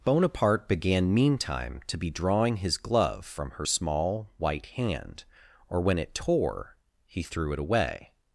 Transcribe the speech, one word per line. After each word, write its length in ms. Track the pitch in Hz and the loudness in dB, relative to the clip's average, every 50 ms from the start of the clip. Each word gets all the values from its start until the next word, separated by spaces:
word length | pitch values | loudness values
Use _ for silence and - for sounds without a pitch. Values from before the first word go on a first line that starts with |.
| - | 2
Bonaparte 640 | 131 139 165 185 175 - - - 104 107 113 - | 2 4 4 2 2 2 2 4 4 4 2 2
began 460 | - 98 82 87 95 95 92 90 92 98 | 0 -2 2 2 2 4 4 4 4 4
meantime 680 | 117 131 147 143 127 - - 69 62 60 60 64 - - | 4 4 4 2 0 -2 -4 -4 -4 -4 -8 -10 -12 -10
to 120 | - - | -8 -6
be 120 | 82 90 82 | -4 -4 -4
drawing 480 | 76 - 85 92 98 107 113 120 117 | -4 0 2 2 4 4 4 2 0
his 200 | 101 92 90 78 | 0 -2 -2 -2
glove 460 | - - 98 117 117 92 62 50 - - | -4 -2 2 2 4 4 2 0 -6 -12
from 260 | - - - 73 69 | -12 -8 -8 -8 -8
her 160 | - - 76 | -6 -6 -4
small, 640 | - - - 87 80 76 76 80 90 101 110 107 101 _ | -4 -2 -2 -2 -2 0 0 0 0 -2 -4 -8 -12 _
white 300 | - 80 78 76 71 - - - | -4 -2 -2 -2 -4 -8 -10 -8
hand, 480 | - 123 110 80 - - 50 50 - - _ _ - - - _ _ _ _ | -4 -4 -2 -4 -4 -8 -12 -18 -18 -20 _ _ -20 -20 -20 _ _ _ _
or 120 | - 90 | -2 0
when 180 | 87 95 92 87 | 2 2 2 0
it 160 | 76 - - | -2 -4 -8
tore, 640 | - - 175 175 156 98 64 50 50 50 - _ _ _ _ _ _ _ | -6 0 0 2 2 2 0 -4 -6 -12 -14 _ _ _ _ _ _ _
he 160 | _ - 92 | _ -8 -8
threw 300 | 82 - - 82 80 76 | -8 -4 -4 -4 -2 -2
it 60 | 73 69 | -2 -4
away. 540 | 73 78 113 113 85 - 50 50 - - _ _ _ _ | -2 0 0 0 0 0 -4 -10 -14 -20 _ _ _ _